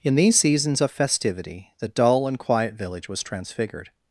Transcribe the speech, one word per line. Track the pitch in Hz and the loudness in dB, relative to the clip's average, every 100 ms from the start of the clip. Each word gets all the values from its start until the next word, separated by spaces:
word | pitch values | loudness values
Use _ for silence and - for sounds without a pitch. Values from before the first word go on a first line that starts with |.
In | 147 | 2
these | 135 196 226 | 4 6 4
seasons | 156 147 147 139 | 4 2 0 0
of | 139 | 0
festivity | - 139 - 110 92 82 87 - _ | 0 -2 0 -2 -4 -10 -14 -18 _
the | 107 | -6
dull | - 120 127 135 | 2 4 4 0
and | 131 | -6
quiet | - 113 113 | 0 0 0
village | 107 92 90 - | -6 -8 -8 -10
was | 95 | -10
transfigured. | - 98 90 - 110 - - _ _ | -8 -10 -10 -6 -6 -8 -16 _ _